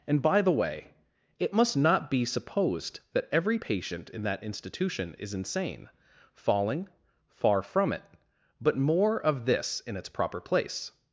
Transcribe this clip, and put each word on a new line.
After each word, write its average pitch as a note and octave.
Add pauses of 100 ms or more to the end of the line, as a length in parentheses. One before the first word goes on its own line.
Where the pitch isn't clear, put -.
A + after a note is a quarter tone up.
And D3
by E3
the F#3
way, E2 (460)
it F3+
must A#3
not D#3
be B2+
supposed - (140)
that -
every F#3
patient F2+
in G#2+
that G2+
institution G#2
is G2+
insane; F#2+ (440)
falling A2 (380)
far G#2
from -
it; D#2+ (560)
but B2
more F3
of C3+
this -
in A2
its F#2
proper F2
place. - (220)